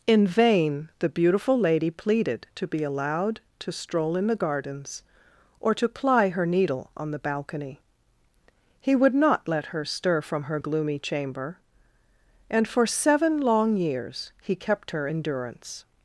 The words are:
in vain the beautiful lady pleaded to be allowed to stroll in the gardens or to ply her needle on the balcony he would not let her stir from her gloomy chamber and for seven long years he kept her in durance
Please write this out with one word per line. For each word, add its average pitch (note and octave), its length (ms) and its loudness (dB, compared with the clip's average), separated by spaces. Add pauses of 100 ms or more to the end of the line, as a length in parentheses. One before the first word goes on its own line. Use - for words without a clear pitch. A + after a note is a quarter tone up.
in G#3+ 180 6
vain F3 640 2 (100)
the E3+ 100 0
beautiful F3+ 480 2
lady E3 340 2
pleaded F#3+ 640 -2
to - 120 -6
be D#3 160 -2
allowed D3+ 560 -2 (200)
to - 120 -8
stroll E3 460 -4
in G3 100 0
the A3+ 80 0
gardens C#3 680 -6 (560)
or A3 160 0
to A#3 120 0
ply A#3 420 2
her F3 160 -2
needle E3+ 520 0
on D3+ 140 -8
the D3 80 -6
balcony C#3+ 600 -8 (1000)
he C4+ 160 2
would C4 180 6
not C#4 360 2
let D#3 200 -2
her D#3 160 -6
stir E3 380 0
from D3 220 -6
her D3+ 140 -4
gloomy D3 420 -2
chamber C#3 580 -6 (920)
and A3 180 2
for A#3+ 180 2
seven D4+ 560 2
long A3 340 2
years C#3 640 -4
he - 160 -4
kept - 360 -4
her D3 160 -4
in D#3 160 -4
durance B2+ 640 -8 (180)